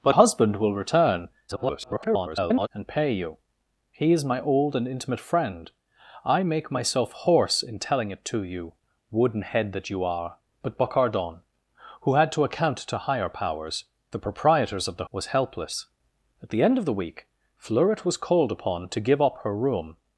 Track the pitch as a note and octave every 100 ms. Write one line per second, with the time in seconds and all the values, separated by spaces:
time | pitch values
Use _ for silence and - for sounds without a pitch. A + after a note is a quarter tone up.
0 | C3+ C#3 A#3 - G#2+ G2+ G#2+ G2+ G2 E3
1 | D#3 F2 E2+ _ - - - - - -
2 | G#3+ A3 E2+ - E2+ B3+ G#2 G#2+ F#2+ D3+
3 | D3+ G2+ E2 D#2 _ _ _ _ _ _
4 | D3+ E3+ C#3 B2 - C3+ D3 C3+ B2 C3
5 | - A#2+ - E3+ C3 F2 E2 _ _ _
6 | - - - D#3 F#3 D#3 - C3 A#2+ C3
7 | A2+ - - D#3+ G2 - - G#2 - C3+
8 | G#2+ F#2+ - A2+ F#2 F2+ E2 _ _ _
9 | _ G#2+ B2 G#2+ - A#2 G#2 F#2+ - G2
10 | F2+ E2+ E2+ - _ _ B2 - B2 C3+
11 | B2 G#2+ F2 E2+ _ _ _ _ - -
12 | - C3+ D#3 - C#3 - D#3+ B2 - -
13 | - C3 F2+ - F#2 D#2 D#2+ - - _
14 | _ A2 - - D3+ D#3+ A2 G2 F#2 F2+
15 | F2+ G2 - C3+ B2+ - D#2 - - _
16 | _ _ _ _ - G#2 F3+ C4 E3+ G2+
17 | E2+ - _ _ _ _ - A2 F#3 G#3
18 | F3+ E3 - F3 B2+ F#2+ G#2 F2 F2+ A#2
19 | G#2+ C#3 C#3+ - G#2+ G2+ C3+ D#3+ D#2+ D#2+
20 | _